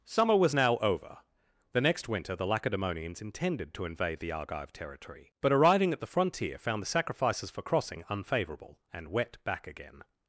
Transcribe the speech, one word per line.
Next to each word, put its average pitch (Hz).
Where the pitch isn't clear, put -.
Summer 226
was 170
now 123
over. 101
The 123
next 151
winter 95
the 87
Lacedaemonians 95
intended 107
to 92
invade 85
the 82
Argive 76
territory, -
but 139
arriving 175
at 143
the 117
frontier 175
found 110
the 92
sacrifices -
for 101
crossing 123
unfavourable, 98
and 82
wet 113
back -
again. 71